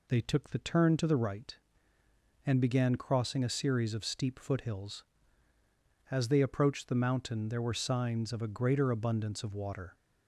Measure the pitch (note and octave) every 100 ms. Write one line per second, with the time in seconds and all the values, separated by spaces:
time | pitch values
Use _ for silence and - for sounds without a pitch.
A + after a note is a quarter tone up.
0 | _ B2 - D3 - B2 - E3+ E3 D#3+
1 | D#3+ C#3 A2+ G2 - - _ _ _ _
2 | _ _ _ _ - C3 B2+ C3 B2+ B2
3 | - C3+ A#2 C#3 A#2+ - C#3+ B2+ A2+ A2
4 | - - C3 - - C3 A#2+ F#2+ G2+ -
5 | _ _ _ _ _ _ _ _ _ _
6 | _ C3+ A#2 C#3+ C3 - C#3+ - - B2
7 | B2 C3 - A2 G#2+ A#2+ A#2 G#2+ - B2+
8 | B2 A2+ A2 A#2 A2+ G2+ B2 C#3 C3 A2+
9 | A#2 A2+ G#2+ G#2 G#2+ G2+ G2+ G2 F#2 _
10 | _ _